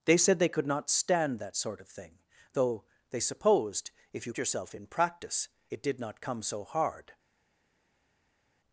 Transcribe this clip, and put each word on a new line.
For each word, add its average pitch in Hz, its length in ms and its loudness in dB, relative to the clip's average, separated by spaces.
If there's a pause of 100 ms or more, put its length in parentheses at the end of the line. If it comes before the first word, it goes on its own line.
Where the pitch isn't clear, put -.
They 165 120 8
said 180 220 4
they 170 100 4
could 143 180 -2
not 143 220 -2
stand 151 500 2
that 101 160 -10
sort 104 260 -6
of 95 60 -18
thing, 82 260 -16 (400)
though 123 300 2 (280)
they 127 80 -4
supposed, 131 720 2 (220)
if 117 120 -8
you 120 120 -6
yourself 113 360 -4
in 101 140 -14
practice, - 640 -2 (220)
it 117 120 -8
did 131 160 -2
not 110 220 -10
come 117 220 -6
so 104 200 -6
hard. 139 500 -4 (1600)